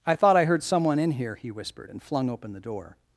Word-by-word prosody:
"I 165 -1 +2
thought 195 +2 +6
I 175 - +5
heard 165 -1 +1
someone 165 -5 +1
in 160 +2 +1
here," 125 -6 -6
he 120 - -12
whispered, 105 -2 -13
and - - -15
flung 135 -4 -3
open 110 -3 -11
the 95 - -15
door. 95 - -12
135 Hz, 265 wpm, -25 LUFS, 110-165 Hz, -, thought